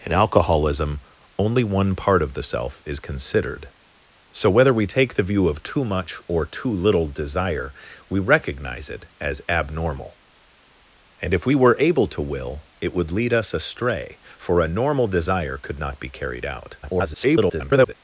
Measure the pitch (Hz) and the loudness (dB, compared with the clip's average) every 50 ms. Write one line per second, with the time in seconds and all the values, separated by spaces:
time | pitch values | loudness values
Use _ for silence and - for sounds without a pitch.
0 | - - 80 90 107 110 - 104 85 - 82 76 76 76 71 - 78 76 71 69 | -4 0 2 2 2 4 4 4 6 6 4 4 4 2 0 0 -2 -2 -4 -6
1 | - - - _ _ _ _ - 98 110 120 131 120 104 98 95 98 98 92 - | -10 -16 -20 _ _ _ _ -2 0 2 2 2 0 2 2 2 2 2 0 0
2 | - 101 98 90 78 69 69 73 71 - - 58 60 62 - - _ 76 71 69 | 2 4 4 4 2 0 -4 -6 -6 -4 -4 -4 -4 -6 -8 -10 _ -8 -8 -8
3 | - - 73 67 - - - 104 71 67 71 67 67 - _ _ _ _ _ _ | -8 -8 -6 -4 -4 0 0 0 0 0 -8 -10 -14 -18 _ _ _ _ _ _
4 | _ _ _ _ _ _ - - - 101 92 120 131 135 123 113 104 95 - 131 | _ _ _ _ _ _ -8 0 2 4 6 6 6 6 6 4 0 0 2 0
5 | 131 123 - - 101 90 104 101 92 80 76 73 - - - 147 135 107 98 95 | 0 2 0 -2 -2 0 2 2 2 2 0 -2 -8 -4 -2 -2 -2 0 -2 -4
6 | 90 - - - - - 87 82 76 - - - - 131 107 90 87 107 101 85 | -4 -6 -10 -10 -6 -2 -2 -2 -2 -2 -6 -6 -4 -2 -2 2 4 4 4 4
7 | 82 76 71 - 76 71 - 92 92 95 80 65 64 67 - - - - - - | 2 0 -4 -6 -6 -4 -2 -2 -2 -2 -4 -4 -6 -8 -12 -16 -20 -20 -20 -20
8 | - _ 92 98 92 110 143 160 - - 69 65 67 65 60 57 - - 58 55 | -8 _ -2 -2 4 4 2 2 2 -4 -8 -8 -10 -10 -10 -10 -10 -10 -10 -12
9 | - - _ _ 78 73 67 - - - 87 82 76 71 76 80 82 82 71 64 | -14 -18 _ _ -6 -4 -4 -4 -2 -2 -2 -2 -2 -2 -4 -4 -4 -4 -6 -6
10 | 62 - - _ _ _ _ _ _ _ _ _ _ _ _ _ _ _ _ _ | -10 -16 -18 _ _ _ _ _ _ _ _ _ _ _ _ _ _ _ _ _
11 | _ _ _ _ - 90 95 87 - 123 147 139 127 123 117 - - 165 170 143 | _ _ _ _ -4 -2 -2 0 2 2 4 6 6 6 6 6 2 2 4 2
12 | 107 - - - 73 71 69 67 64 62 69 73 - _ _ _ 85 85 - 87 | 2 0 -2 -6 -4 -4 -6 -6 -6 -8 -10 -10 -14 _ _ _ -6 -2 -2 -2
13 | 85 78 87 104 120 120 117 117 107 - - 80 - - - - 117 123 107 78 | -2 0 -2 -2 0 2 0 0 0 0 -4 -4 -4 -4 -4 -2 -2 -2 -2 -4
14 | - - - - - - - - - - 87 87 82 80 85 107 127 147 147 135 | -8 -12 -14 -20 -20 -20 -20 -12 -2 2 2 2 2 2 0 0 0 0 2 2
15 | 120 101 95 87 80 95 92 90 82 69 67 67 - - - 71 73 69 69 - | 2 2 2 0 0 0 -2 -2 -2 -4 -8 -8 -8 -10 -8 -6 -6 -8 -8 -10
16 | - 65 - - 71 65 62 60 64 71 65 60 - - - - - 78 92 90 | -12 -12 -10 -8 -8 -8 -8 -8 -8 -8 -10 -10 -14 -18 -18 -16 -10 -4 -2 -2
17 | 95 78 - - - 127 156 110 104 90 - 80 71 - 147 131 127 - - _ | -2 -2 -4 0 2 4 4 4 4 2 0 -2 0 2 4 4 4 4 2 _